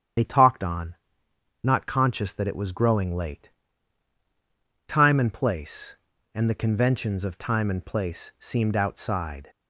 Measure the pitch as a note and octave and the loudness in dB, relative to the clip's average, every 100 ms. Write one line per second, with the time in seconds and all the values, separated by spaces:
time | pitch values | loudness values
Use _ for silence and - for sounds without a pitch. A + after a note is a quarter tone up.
0 | _ - A2+ C#3 C3 - F2+ E2+ E2+ - | _ -2 0 6 6 6 -6 -4 -8 -14
1 | _ _ _ _ _ _ C3+ B2+ - C3+ | _ _ _ _ _ _ 0 0 0 0
2 | C3 - G2+ - G2 - G2+ F2+ A#2 G#2+ | 0 0 -4 -2 -4 -4 -6 0 2 2
3 | F#2 F2 E2 D2 - _ _ _ _ _ | 0 -4 -6 -8 -18 _ _ _ _ _
4 | _ _ _ _ _ _ _ _ - D#3 | _ _ _ _ _ _ _ _ -4 4
5 | D3 C#3 A#2+ - B2+ E2+ D2 - - - | 6 6 0 0 -2 -2 -6 -8 -8 -12
6 | _ _ _ G#2+ A2+ A2 A2+ G#2+ B2 B2+ | _ _ _ -2 -2 0 0 2 2 0
7 | A2+ G2 F#2+ - - A2 G#2 F#2 - A2 | -2 -2 -4 -6 -4 -2 0 -2 -4 -4
8 | F#2 E2 - _ - B2 G#2+ G#2 G2 - | -4 -6 -10 _ -4 0 0 0 0 -2
9 | - F#2+ E2 C#2+ C#2 _ | -2 -2 -4 -8 -14 _